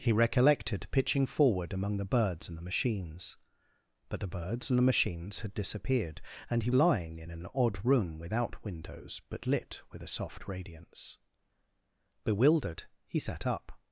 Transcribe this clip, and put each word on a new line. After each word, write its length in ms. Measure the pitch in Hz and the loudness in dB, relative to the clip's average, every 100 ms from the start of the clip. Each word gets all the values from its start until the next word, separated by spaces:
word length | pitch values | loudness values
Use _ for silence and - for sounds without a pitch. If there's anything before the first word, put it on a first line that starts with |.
He 100 | 117 | 2
recollected 760 | 107 117 - 131 151 - 95 - | 4 4 6 4 4 0 -4 0
pitching 380 | 135 - 139 139 | 0 2 0 0
forward 460 | - 139 92 87 | 4 4 4 -2
among 240 | 95 101 101 | -2 -2 -2
the 120 | 98 | 0
birds 400 | 123 104 85 - | 2 2 0 -4
and 80 | 82 | -4
the 100 | 87 | -4
machines. 720 | - 123 104 85 82 - - _ _ _ _ _ _ _ | 0 0 -2 -6 -4 -4 -4 _ _ _ _ _ _ _
But 100 | 92 | -6
the 140 | 92 | -4
birds 380 | 90 82 120 - | -4 -4 -2 2
and 80 | 123 | 4
the 100 | 127 | 6
machines 520 | - 104 85 87 - | 4 2 -2 -2 -2
had 120 | 101 | -2
disappeared 720 | - 101 98 - 131 85 76 - - - | 2 2 2 0 0 -2 -6 -12 -12 -2
and 140 | 117 | -2
he 80 | 113 | 2
lying 480 | 127 170 110 82 82 | 4 4 2 -2 -8
in 100 | 82 | -8
an 160 | 85 87 | -8 -6
odd 300 | 135 120 95 | 0 0 0
room 340 | 113 135 90 80 | 2 2 2 -6
without 460 | 82 110 120 - | -4 -2 -2 -4
windows 580 | 107 85 82 73 - - _ | -6 -6 -8 -12 -6 -8 _
but 160 | - | -6
lit 360 | 123 139 - - - | -2 -2 -2 -14 -12
with 100 | 87 | -8
a 60 | 85 | 0
soft 400 | - 90 - - | 0 0 -8 -8
radiance. 680 | 92 85 82 85 - - - _ _ _ _ _ _ _ _ _ _ | -8 -8 -12 -10 -6 -6 -8 _ _ _ _ _ _ _ _ _ _
Bewildered, 640 | - 101 135 160 - 82 - _ _ | -2 4 4 4 -2 -8 -14 _ _
he 120 | 156 | -2
sat 260 | - 82 | 0 -2
up. 320 | 127 104 - - _ | -4 -4 -8 -16 _